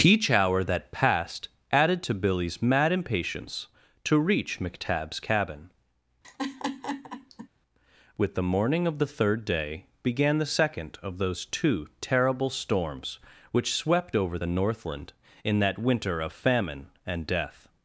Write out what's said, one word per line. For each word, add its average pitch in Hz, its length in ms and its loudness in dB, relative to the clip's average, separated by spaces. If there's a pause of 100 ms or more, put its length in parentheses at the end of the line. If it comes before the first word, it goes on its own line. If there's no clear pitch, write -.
Each 202 280 4
hour 95 320 4
that 87 280 -2
passed - 580 -2 (220)
added 165 320 2
to 113 120 -2
Billy's 92 440 0
mad 135 320 2
impatience - 760 -4 (380)
to 151 120 4
reach 156 420 2
McTabb's 85 600 -4
cabin. 85 500 -2 (2500)
With 104 180 -2
the 92 140 0
morning 127 380 2
of 151 120 -2
the 143 120 0
third 110 340 0
day 78 420 -4 (180)
began 143 340 2
the 151 80 0
second 139 560 -2
of 92 160 -8
those 92 260 -2
two - 440 0 (120)
terrible 131 480 0
storms 82 680 -4 (320)
which 120 240 0
swept 170 420 0
over 90 240 0
the 85 120 -2
northland 87 640 -2 (320)
in 104 160 2
that 98 180 2
winter 107 440 2
of 80 100 -2
famine 87 560 0 (180)
and 87 200 -4
death. 82 420 -2 (160)